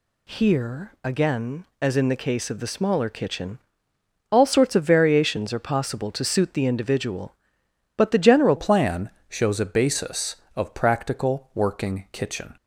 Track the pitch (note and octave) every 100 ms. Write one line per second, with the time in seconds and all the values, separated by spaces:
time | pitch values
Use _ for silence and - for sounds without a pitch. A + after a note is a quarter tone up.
0 | _ _ _ - A3 D3+ A#2 C3 G#3 _
1 | C3 B2+ D3+ B2 A#2 D3 - _ C#3 C3
2 | C3 C3 C#3 B2 - G#2+ A#2 - F#3+ F3+
3 | A2+ - G2 - F#2 A#2 _ _ _ _
4 | _ _ _ A3+ C#4 - B3+ F#3+ D3+ E3
5 | D#3+ D3+ D#3 G#2+ G#2+ A#2 - C#3 C3 A2+
6 | G#2 - C3 - F3 D3+ C3 A#2+ A2+ C3+
7 | B2 F#2 F#2+ _ _ _ _ _ _ -
8 | G#3+ A3 G3+ C4 B3+ C#3+ - G#3 A#2 E2+
9 | G#2 _ _ - A2 G#2 G2 A2 C3+ -
10 | - - - - _ - G2+ - A#2 A#2
11 | - B2 C3 C3+ _ A2 G#2 - G2+ F#2+
12 | F#2+ - G#2 - - -